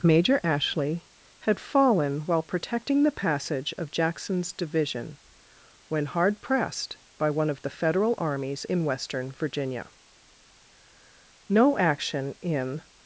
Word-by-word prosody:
Major 170 +11 +6
Ashley 155 +1 0 0.4
had 215 -2 +2
fallen 185 - +3
while 165 +1 +1
protecting 235 - 0
the 300 - +5
passage 150 - -1
of 165 -5 -6
Jackson's 175 +3 -1
division 155 -9 -3 0.7
when 150 -2 -1
hard 180 +6 +1
pressed 265 0 -1 0.2
by 155 - +3
one 155 0 +1
of 140 - -8
the 140 - -4
Federal 185 - +2
armies 140 -3 -3
in 175 -2 0
Western 130 -2 -3
Virginia. 135 -3 -4 1.6
No 240 +8 +6
action 145 -4 +1
in 145 -4 -3
160 Hz, 120 wpm, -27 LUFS, 145-185 Hz, 1.6 s, Major